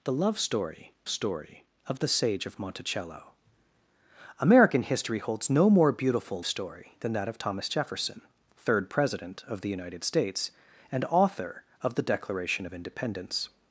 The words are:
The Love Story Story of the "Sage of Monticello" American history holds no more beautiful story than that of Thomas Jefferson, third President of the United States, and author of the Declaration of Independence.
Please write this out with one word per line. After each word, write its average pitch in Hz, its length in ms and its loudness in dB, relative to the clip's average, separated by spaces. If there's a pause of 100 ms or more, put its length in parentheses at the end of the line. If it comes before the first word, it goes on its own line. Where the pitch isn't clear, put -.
The - 80 -2
Love 190 280 0
Story - 540 -4 (160)
Story 85 560 -4 (200)
of 131 140 -6
the 147 80 0
"Sage 107 400 0
of - 120 -12
Monticello" 90 720 -8 (1040)
American 196 420 8
history 113 380 -2
holds 110 280 -4
no 151 220 6
more 170 220 8
beautiful 117 520 -2
story 90 580 -8
than 117 100 -2
that 104 160 -2
of 113 100 -8
Thomas 98 320 -4
Jefferson, - 520 -4 (360)
third 104 320 2
President 104 560 -2
of 107 160 -6
the 104 80 -2
United 90 340 -6
States, - 460 -2 (400)
and 131 160 -2
author 170 600 0 (180)
of 123 100 0
the 139 80 0
Declaration 98 640 -4
of 87 100 -10
Independence. 92 760 -6 (220)